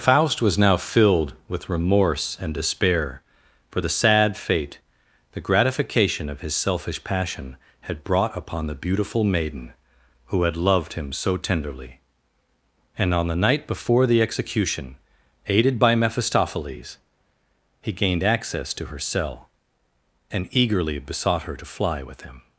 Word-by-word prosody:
Faust 135 +1 +4
was 105 -5 +3
now 100 -3 +6
filled 85 - +3
with - - -7
remorse 90 0 +1
and 80 - -5
despair 75 -6 0 0.5
for - - -3
the 85 -2 -2
sad 105 +4 +4
fate 75 -3 -2 0.5
the - - -8
gratification 75 - +2
of 75 0 -9
his 75 -1 -3
selfish - - -2
passion 85 -8 -4 0.2
had 75 - -8
brought - - +1
upon 80 -1 -6
the 75 -1 -8
beautiful 105 +4 0
maiden 75 -10 -2 0.5
who 90 -2 0
had 85 -1 0
loved 90 -1 +1
him 75 -4 -7
so 90 +4 -1
tenderly; 70 -9 -5 1.0
and 90 - +1
on 85 0 +1
the 85 +2 -2
night 140 +7 +2
before 125 +2 +2
the 120 -2 +4
execution, 65 - -2 0.5
aided 115 +5 +3
by 115 0 +6
Mephistopheles, 115 +1 -1 0.9
he 110 - -4
gained 90 -3 0
access - - 0
to - - -7
her - - -11
cell, - - -4 0.8
and 90 - -3
eagerly 95 - +1
besought - - -2
her - - -9
to - - -14
fly 75 -4 -3
with 65 0 -16
him. 65 -1 -17
90 Hz, 145 wpm, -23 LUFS, 75-105 Hz, 1.0 s, now